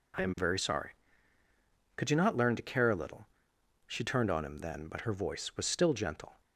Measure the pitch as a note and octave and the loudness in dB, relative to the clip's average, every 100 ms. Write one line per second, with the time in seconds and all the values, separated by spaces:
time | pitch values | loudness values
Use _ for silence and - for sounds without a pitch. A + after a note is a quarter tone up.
0 | _ - F#2+ F#2 F2 F#2 - D2 - - | _ -2 0 2 2 2 0 0 -2 -14
1 | _ _ _ _ _ _ _ _ _ - | _ _ _ _ _ _ _ _ _ -4
2 | A#2+ D3+ F#3+ A#2+ A#2+ A2 - B2+ A#2+ F#2+ | 0 4 4 4 2 2 -2 2 4 4
3 | - - - _ _ _ _ _ _ - | -2 -10 -20 _ _ _ _ _ _ -6
4 | A#2+ B2+ G#2+ D#2+ C#2+ D2+ E2 C#2+ D#2+ - | 0 2 2 0 -2 -6 -8 -8 -8 -6
5 | - F#2+ E2+ - - - - - F3 A#2 | -4 -2 -4 -4 -8 -6 -4 2 2 2
6 | F#2+ D#2 - - _ | -2 -4 -14 -18 _